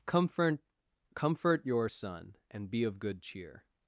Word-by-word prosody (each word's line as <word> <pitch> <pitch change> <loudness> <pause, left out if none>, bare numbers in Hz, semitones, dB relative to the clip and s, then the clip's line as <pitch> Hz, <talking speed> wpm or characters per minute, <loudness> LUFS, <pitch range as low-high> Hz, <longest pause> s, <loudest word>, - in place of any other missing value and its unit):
Comfort 170 -3 +3 0.5
comfort 160 +1 +2
your 120 -3 +2
son, 95 -4 -6
and 100 -2 -9
be 115 +2 +1
of 100 -4 -3
good 100 -3 -4
cheer. 95 -1 -13
115 Hz, 140 wpm, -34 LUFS, 100-160 Hz, 0.5 s, Comfort